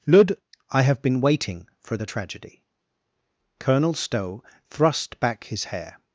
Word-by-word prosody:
Lud, 200 +5 +8 0.4
I 135 - +4
have 140 0 +3
been 130 -2 +1
waiting 115 - +1
for 115 - -6
the 110 0 -6
tragedy." - - -9 1.0
Colonel 140 +5 +3
Stow 95 - -4 0.2
thrust 155 -2 0
back 120 -4 -1
his 110 -3 -5
hair. - - -10
130 Hz, 135 wpm, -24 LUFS, 110-150 Hz, 1.0 s, Lud